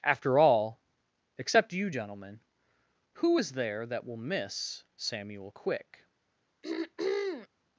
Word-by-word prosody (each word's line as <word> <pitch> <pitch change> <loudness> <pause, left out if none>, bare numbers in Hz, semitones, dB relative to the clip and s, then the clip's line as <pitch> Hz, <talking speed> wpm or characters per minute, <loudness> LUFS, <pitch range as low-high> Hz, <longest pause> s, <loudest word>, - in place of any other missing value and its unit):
After 140 -1 +4
all, 110 -7 +6 0.6
except 225 -3 +4
you 195 +2 -1
gentlemen, 100 - -8 0.8
who 340 +1 +4
is 155 - +1
there 115 -3 -3
that 120 - -5
will 120 -2 -9
miss 115 - -4
Samuel 100 -1 -7
Quick?" - - -6
115 Hz, 100 wpm, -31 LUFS, 105-155 Hz, 0.8 s, all